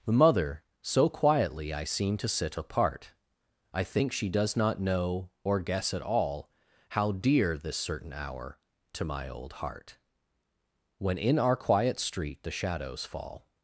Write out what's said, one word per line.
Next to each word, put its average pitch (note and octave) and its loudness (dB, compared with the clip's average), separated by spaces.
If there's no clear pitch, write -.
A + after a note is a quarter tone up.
THE A2+ 0
MOTHER A2+ 6
So C#3+ 2
quietly D#2 2
I D2+ -4
seem G2+ 0
to A2+ -4
sit - -4
apart; D#2+ -2
I F#2 -2
think C3+ 0
she - -4
does G#2 0
not A2 0
know F#2 0
or G2+ 0
guess F#2 -2
at F2+ -4
all, E2 -2
How G#2+ 0
dear G2 2
this D2+ -6
certain D#2 -8
hour C2+ -10
to - -6
my C#2+ -4
old B1+ -12
heart, - -10
When F#2 0
in A#2+ 4
our B2+ 4
quiet A2 2
street D2 -6
the D#2+ -6
shadows D#2 -4
fall. - -12